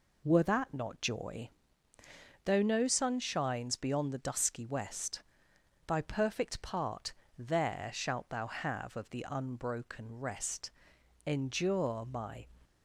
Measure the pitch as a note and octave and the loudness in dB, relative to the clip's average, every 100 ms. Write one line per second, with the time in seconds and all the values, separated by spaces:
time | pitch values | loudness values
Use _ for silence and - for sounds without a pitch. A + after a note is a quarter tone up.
0 | _ _ D3 E3 E3 A3 C4+ C3 A2 - | _ _ 6 6 6 2 0 -4 -4 -4
1 | - - - - A#2 _ _ _ _ - | -4 -2 -6 -8 -10 _ _ _ _ -20
2 | - - - - - G3 G#3 A3 B3+ - | -20 -20 -20 -6 4 6 6 4 4 4
3 | C4 B3 - E3 C3+ B2 A#2+ - C3 C#3+ | 2 2 0 2 2 2 -2 -2 2 2
4 | C#3+ C3 C3+ - - - A#2 C#3 G2+ - | 2 -2 -2 0 0 0 -4 -2 -4 -6
5 | - - - _ _ _ _ _ - D#3+ | -8 -8 -14 _ _ _ _ _ -2 -2
6 | - - G#3+ - B3 - - F#3 C3 A2 | 0 0 0 2 -4 -4 -4 -2 -2 -2
7 | - - - - A#2+ E3 C#3 F2+ G#2 - | -10 -12 -20 -14 2 4 4 0 -6 -4
8 | - B2+ - A#2+ A#2 - D#3 G#2+ C#3 A#2 | -2 -2 -2 -4 -4 -2 -2 -2 -4 -8
9 | G#2+ B2 - C3+ C3 B2 B2 A#2 A#2+ - | -6 -8 -4 -4 -4 -4 -2 -4 -6 -10
10 | A2+ A#2 C3 G2 - - - - - - | -10 -6 -6 -4 -6 -6 -10 -14 -20 -20
11 | _ _ - C#3+ C3+ - F3+ G3 C#3 A2+ | _ _ -2 0 0 0 2 2 2 0
12 | A#2 B2 G#2 A2+ - - - _ | -4 -4 -6 -8 -14 -20 -20 _